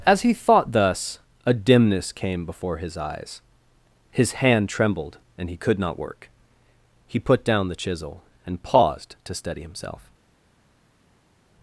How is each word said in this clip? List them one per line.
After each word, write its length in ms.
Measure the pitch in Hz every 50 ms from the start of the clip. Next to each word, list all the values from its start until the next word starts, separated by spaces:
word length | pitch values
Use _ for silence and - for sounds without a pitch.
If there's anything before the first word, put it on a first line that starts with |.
| -
As 160 | 185 202 190
he 120 | - 240 214
thought 380 | - - - 226 196 143 -
thus 480 | 110 110 101 95 87 - - - - - _ _ _ _ _
a 80 | 123 127
dimness 580 | 117 95 123 127 120 117 107 98 92 85 -
came 320 | - - - 95 92 87 85
before 340 | 82 85 - - 90 82
his 200 | 80 92 80 -
eyes; 440 | 85 76 76 76 78 - - - - _ _ _ _ _ _ _ _ _ _ _ _ _ _
his 220 | - - 123 - -
hand 340 | - 131 131 120 110 101
trembled, 520 | 95 - - 110 104 98 85 76 - - - _ _ _
and 140 | - 90 87
he 60 | 90
could 240 | 85 - 113 110 95
not 180 | 95 85 73 -
work. 320 | 76 - - _ - _ _ _ _ _ _ _ _ _ _ _ _ _ _ _ _ _
He 100 | - 120
put 260 | - - 131 - -
down 240 | 127 110 104 98 92
the 80 | 85
chisel, 460 | - - 98 90 80 82 73 - - _ _ _ _ _
and 160 | 87 90 85
paused 540 | - - - 131 101 76 67 - - _ - _ _
to 100 | - 90
steady 280 | - - 90 78 73
himself. 460 | 80 80 - - - - - - - _ _ _ _ _ _ _ _ _ _ _ _ _ _ _ _ _ _ _ _ _ _ _ _ _ _ _ _ _ _ _